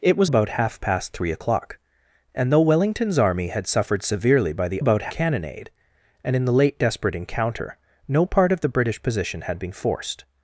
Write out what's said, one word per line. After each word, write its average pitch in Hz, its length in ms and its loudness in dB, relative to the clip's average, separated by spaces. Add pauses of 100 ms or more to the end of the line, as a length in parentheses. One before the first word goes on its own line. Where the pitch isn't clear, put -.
It - 160 2
was 190 140 2
about 120 360 2
half 113 200 -2
past 92 340 -2
three 85 160 -2
o'clock; - 480 -4 (560)
and 127 180 0
though 151 80 6
Wellington's 185 560 2
army 92 300 2
had 95 180 -4
suffered 104 380 -2
severely 104 500 2
by 87 160 -2
the 95 140 -4
about 110 360 0
cannonade, 120 600 -6 (520)
and 131 120 -2
in 127 100 0
the 123 80 2
late 139 240 4
desperate 101 380 0
encounter, 113 640 -6 (300)
no 151 200 2
part 185 240 4
of 185 100 -2
the 147 80 -2
British 120 340 -2
position 98 400 -4
had 87 160 -6
been 92 140 -8
forced. - 540 -6 (180)